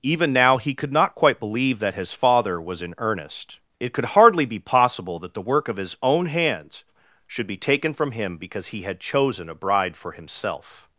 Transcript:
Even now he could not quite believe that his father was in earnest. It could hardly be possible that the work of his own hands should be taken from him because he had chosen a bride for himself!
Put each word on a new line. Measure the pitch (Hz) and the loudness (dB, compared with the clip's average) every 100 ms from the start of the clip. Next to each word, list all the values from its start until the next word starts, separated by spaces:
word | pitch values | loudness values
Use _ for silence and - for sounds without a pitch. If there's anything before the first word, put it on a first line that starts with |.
Even | 135 160 160 | -2 0 2
now | 127 127 131 | 6 6 4
he | 147 | 0
could | 131 143 | -6 -2
not | 147 185 | 2 0
quite | - 151 120 | 4 2 2
believe | 107 117 131 110 | -4 -2 -2 0
that | 101 | -4
his | 95 90 | -4 -8
father | - 127 123 101 87 | 0 4 4 2 -6
was | 82 85 | -6 -8
in | 87 85 | -10 -6
earnest. | 110 98 73 - - - _ _ | -4 -4 -8 -16 -18 -20 _ _
It | 120 | -6
could | - | -4
hardly | 120 202 233 175 | 2 6 6 6
be | 131 107 | -2 -4
possible | - 127 123 - 90 85 | 2 4 4 2 -8 -8
that | 87 | -8
the | - | -8
work | 95 143 147 | -2 -2 -2
of | 101 | -6
his | 92 - | -8 -2
own | 127 160 175 | 0 2 0
hands | 160 160 92 71 - _ _ _ _ _ | -2 -2 -4 -10 -20 _ _ _ _ _
should | - 104 | -8 -8
be | 98 | -6
taken | - 143 160 | 0 0 0
from | 147 147 | -4 -4
him | 113 98 82 | -4 -6 -6
because | 90 104 - | -10 -10 -8
he | 107 | -8
had | 92 90 | -8 -8
chosen | - 139 139 95 82 | -4 0 0 -2 -12
a | |
bride | 78 95 98 92 80 | -8 0 2 0 -6
for | 87 | -14
himself! | - 78 - 104 78 - - _ | -14 -16 -8 -6 -8 -12 -20 _